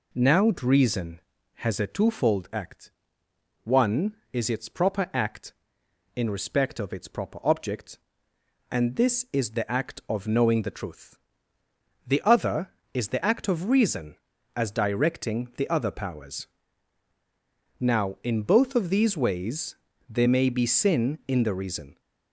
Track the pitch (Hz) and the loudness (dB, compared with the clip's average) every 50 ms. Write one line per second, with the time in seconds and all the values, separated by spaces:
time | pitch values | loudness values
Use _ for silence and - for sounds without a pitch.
0 | _ _ _ 127 123 131 151 185 208 226 - - 127 123 135 139 135 113 - 101 | _ _ _ 2 4 4 6 6 4 2 2 0 2 4 6 6 6 4 2 -2
1 | 87 82 82 82 _ _ _ _ _ _ _ - - 117 107 - 104 - - - | -4 -6 -10 -14 _ _ _ _ _ _ _ -4 -2 -2 0 0 -4 -4 0 2
2 | 208 233 226 - 139 113 104 98 90 - - 110 90 - - _ - - _ _ | 2 2 2 2 2 2 2 2 -2 -6 -8 -8 -8 -8 -16 _ -20 -20 _ _
3 | _ _ _ _ _ _ _ _ _ _ _ _ _ 110 127 131 120 101 104 131 | _ _ _ _ _ _ _ _ _ _ _ _ _ 2 4 4 4 4 2 0
4 | 185 214 - _ _ _ - 123 110 117 117 - - - _ - 175 190 - - | 0 -2 -6 _ _ _ -4 -4 -2 -2 -4 -4 -6 -16 _ 0 0 0 0 -2
5 | 185 180 - 131 110 104 _ - - - _ _ _ _ _ _ _ _ _ _ | -6 -2 -2 -2 -2 -2 _ -12 -20 -20 _ _ _ _ _ _ _ _ _ _
6 | _ _ _ 120 117 110 101 101 - - - 143 135 - - - 107 95 - 90 | _ _ _ -4 -2 -2 -2 -4 -6 -2 0 -2 -2 0 -4 -8 -8 -8 -8 -12
7 | - - - - 101 - - - - 143 156 - - 104 101 - - - - _ | -12 -10 -8 -8 -8 -8 -10 -4 0 0 0 0 -2 -6 -6 -6 -8 -20 -20 _
8 | _ _ _ _ _ _ _ _ _ _ _ _ _ _ - 123 123 120 131 190 | _ _ _ _ _ _ _ _ _ _ _ _ _ _ -2 0 0 0 2 2
9 | 240 254 247 - - _ - 139 120 110 110 117 110 - 117 131 131 - - - | 0 2 0 -4 -6 _ -2 -2 -2 -2 -4 -4 -4 -2 -4 -4 -4 -6 -14 -18
10 | _ - 113 101 95 110 110 117 120 117 117 113 98 104 - - - 90 - - | _ -4 -4 -4 -2 0 2 4 4 4 4 2 0 -4 -6 -8 -10 -10 -10 -14
11 | - - _ _ _ _ _ _ _ _ _ _ _ _ _ _ _ _ _ _ | -20 -20 _ _ _ _ _ _ _ _ _ _ _ _ _ _ _ _ _ _
12 | _ 123 139 - - 208 233 220 - 104 98 143 190 - _ _ _ _ _ 127 | _ -2 -2 2 6 4 4 4 4 0 -2 -2 -4 -6 _ _ _ _ _ -6
13 | 110 - - 123 - 202 233 - - - 180 160 175 208 262 269 240 - - 98 | -4 -2 -4 -2 -2 -2 -2 -2 -2 -4 -2 -2 0 2 4 4 4 2 0 -6
14 | 78 76 73 _ _ _ _ _ _ _ _ - 117 107 104 117 104 104 101 101 | -8 -10 -16 _ _ _ _ _ _ _ _ -4 -4 -2 0 0 0 0 0 0
15 | 139 170 170 - - 117 107 117 123 120 _ - 139 - 170 156 120 101 - - | 0 -2 -2 -4 -6 -4 -4 -4 -6 -8 _ -6 -4 -2 -2 -2 -2 -4 -4 -4
16 | 107 92 82 76 71 71 - - - _ _ _ _ _ _ _ _ _ _ _ | -8 -8 -8 -12 -14 -14 -14 -14 -14 _ _ _ _ _ _ _ _ _ _ _
17 | _ _ _ _ _ _ _ _ _ _ _ _ _ _ _ _ 127 123 120 110 | _ _ _ _ _ _ _ _ _ _ _ _ _ _ _ _ 0 0 2 2
18 | 101 98 98 _ - 120 117 110 104 - 185 240 269 262 - 247 196 165 185 202 | 0 -2 -6 _ -4 -2 -2 -2 2 4 4 4 4 4 0 -2 0 0 0 0
19 | 220 220 - 156 127 107 92 90 90 107 143 160 - - - _ _ _ _ _ | 0 0 0 0 0 0 0 -2 -4 -6 -6 -6 -10 -12 -14 _ _ _ _ _
20 | _ - 107 120 120 120 127 131 131 131 120 123 120 117 - - - 202 175 123 | _ -6 0 2 2 4 4 4 2 2 2 0 0 0 0 2 2 2 2 4
21 | 113 131 151 - _ - 131 127 117 110 95 92 98 95 85 - 76 69 71 _ | 2 0 -2 -4 _ -2 0 2 2 2 0 -2 -4 -6 -8 -10 -12 -14 -20 _
22 | _ _ _ _ _ _ | _ _ _ _ _ _